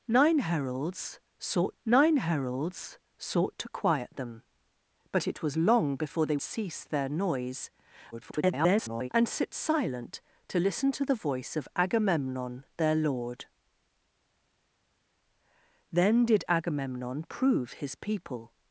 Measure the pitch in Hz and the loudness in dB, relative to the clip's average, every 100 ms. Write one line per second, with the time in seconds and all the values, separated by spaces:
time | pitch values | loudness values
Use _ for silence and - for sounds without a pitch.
0 | - 240 302 320 175 165 135 127 156 185 | 2 4 6 4 2 0 0 -2 -4 -6
1 | - - _ _ - 180 196 _ - 240 | -12 -14 _ _ -4 0 0 _ 2 4
2 | 311 302 170 151 127 127 165 - - - | 6 4 2 0 0 -2 -4 -6 -16 -18
3 | _ _ - 180 180 - - - 190 147 | _ _ -2 0 0 -4 -12 -2 0 2
4 | 123 - 120 113 _ _ _ _ _ _ | -2 -6 -8 -8 _ _ _ _ _ _
5 | _ - - - 156 147 175 233 147 139 | _ -2 -2 -2 -2 2 4 4 2 0
6 | 151 170 151 147 - - 196 - - 147 | -4 -2 0 0 -2 -6 -6 -8 -4 -2
7 | 135 151 196 131 127 127 - _ _ - | -2 -2 -2 -2 -4 -8 -14 _ _ -20
8 | - 117 - - 180 165 170 185 - 117 | -14 -14 -6 0 0 2 2 2 0 -6
9 | 127 233 233 - - - - 311 185 123 | -2 0 0 0 -4 -4 -2 0 0 -4
10 | 175 - _ _ - 180 190 - 269 - | -6 -12 _ _ -4 0 0 2 0 0
11 | 277 247 147 127 - 156 - - 180 226 | 0 0 0 -2 -4 -6 -4 0 2 2
12 | 208 160 131 127 127 123 - - 156 156 | 4 2 0 -4 -6 -8 -14 0 2 2
13 | 151 127 120 123 - _ _ _ _ _ | 2 0 -4 -8 -14 _ _ _ _ _
14 | _ _ _ _ _ _ _ _ _ _ | _ _ _ _ _ _ _ _ _ _
15 | _ _ _ _ _ _ _ _ _ 165 | _ _ _ _ _ _ _ _ _ 2
16 | 190 233 233 208 - 170 165 147 135 123 | 4 4 4 2 2 0 0 -2 -2 -4
17 | 127 135 165 - 269 190 123 - 139 - | -4 -4 -8 -2 2 2 -2 -6 -8 -6
18 | - 208 - 123 113 _ _ | -6 -6 -4 -10 -10 _ _